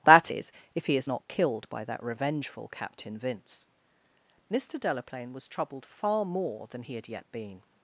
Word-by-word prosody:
That 165 +1 +13
is, - - -4 0.2
if 170 - -2
he 145 - +6
is 130 - 0
not - - -3
killed - - +2
by - - -5
that - - -5
revengeful 135 +5 -2
Captain 105 - -7
Vince." 125 -3 -5 0.9
Mister 265 +8 0
Delaplaine 125 - -3
was 130 +1 -10
troubled 140 -5 -4
far 210 0 +1
more 180 - -2
than 125 -1 -9
he 120 0 -8
had 110 - -8
yet 110 - -9
been. 100 -5 -9
130 Hz, 175 wpm, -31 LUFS, 120-165 Hz, 0.9 s, That